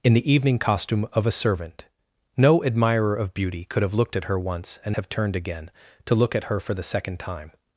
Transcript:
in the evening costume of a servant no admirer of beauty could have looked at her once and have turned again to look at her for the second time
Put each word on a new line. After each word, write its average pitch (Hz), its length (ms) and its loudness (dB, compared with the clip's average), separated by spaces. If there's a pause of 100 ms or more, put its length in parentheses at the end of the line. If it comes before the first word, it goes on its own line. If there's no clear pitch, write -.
in 120 100 6
the 120 180 4
evening 135 260 4
costume 107 560 0
of 110 140 2
a 113 40 2
servant 85 540 -2 (500)
no 151 280 6
admirer 113 520 0
of 107 200 -6
beauty 87 300 -4
could - 180 -2
have 98 100 -2
looked 113 220 0
at 95 80 -2
her 98 160 -2
once 90 440 -6
and 104 120 -4
have 101 140 -6
turned 104 260 -4
again 85 380 -8 (320)
to 123 100 2
look 117 220 2
at 104 80 -2
her 101 160 -4
for - 120 -6
the 92 120 -4
second - 340 -4
time 80 320 -10 (260)